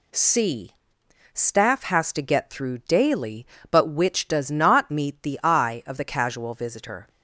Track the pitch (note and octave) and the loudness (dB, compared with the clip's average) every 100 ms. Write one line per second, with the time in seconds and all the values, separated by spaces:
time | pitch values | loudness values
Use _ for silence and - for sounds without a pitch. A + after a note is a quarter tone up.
0 | _ - - A#3+ G#3 A#2+ F2 _ _ _ | _ -2 0 2 0 -2 -10 _ _ _
1 | _ _ _ - - G3 G#3+ C4 - F3 | _ _ _ -6 0 4 4 2 0 0
2 | D#3+ - C3+ C#3+ - - C3 B2 - F3 | 0 -6 0 0 0 -8 -6 -6 0 2
3 | D4 A#3+ A2+ A2 - - - E3 D#3+ D3 | 4 0 -4 -10 -16 -20 2 2 2 0
4 | F3+ - - D#3 C3+ D3+ D#3+ B3+ - D3+ | -2 -2 -2 -2 -2 2 4 4 2 -4
5 | C#3+ C#3 D3 C#3 E3 D#3+ A#2 A#2 - C3+ | -4 -6 -8 -2 2 2 0 -4 -10 -10
6 | C#3+ C#3+ B2 A#2+ A#2 A#2 A#2+ A2+ - F#2+ | -6 -2 -2 -4 -8 -6 -8 -8 -12 -14
7 | G2+ _ | -14 _